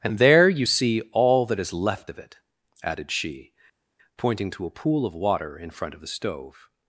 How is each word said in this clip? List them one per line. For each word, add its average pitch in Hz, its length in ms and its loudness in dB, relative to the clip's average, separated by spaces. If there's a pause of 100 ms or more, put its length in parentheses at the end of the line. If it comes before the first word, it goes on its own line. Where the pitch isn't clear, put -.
"And 110 140 -2
there 156 320 8
you 147 160 0
see 117 380 0 (100)
all 127 360 4
that 107 120 -2
is 90 140 -6
left 95 380 -4
of - 100 -16
it!" - 180 -20 (460)
added 78 280 -8
she, 69 420 -8 (640)
pointing 101 340 -2
to - 140 -10
a 82 60 -8
pool 151 360 -2
of 80 80 -6
water 82 420 -4
in 85 140 -14
front 76 240 -8
of 76 80 -20
the 78 60 -14
stove. - 640 -10 (200)